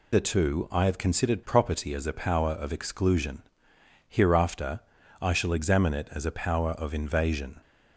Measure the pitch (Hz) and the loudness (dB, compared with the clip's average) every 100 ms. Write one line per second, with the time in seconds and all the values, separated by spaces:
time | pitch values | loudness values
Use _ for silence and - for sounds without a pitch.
0 | _ 104 - 101 76 78 - 90 95 92 | _ 0 2 0 2 0 -2 0 0 0
1 | 92 87 120 107 - 120 - 82 - 71 | -2 0 0 -2 2 2 2 -4 -4 -6
2 | 73 - - 85 80 78 76 80 - - | -6 -6 -2 0 0 -2 -6 -6 -8 0
3 | 92 90 73 67 - _ _ _ _ _ | 2 2 0 -10 -18 _ _ _ _ _
4 | _ - 92 85 85 - 69 85 _ _ | _ 2 6 6 2 -2 -8 -8 _ _
5 | _ - 92 87 90 85 76 95 87 73 | _ -4 -2 0 0 -2 2 4 4 0
6 | - - 73 - 90 82 80 - 78 78 | -4 -4 -4 -4 -2 0 0 -4 -6 -4
7 | 76 80 80 73 67 - _ _ _ | 0 0 2 0 -4 -12 _ _ _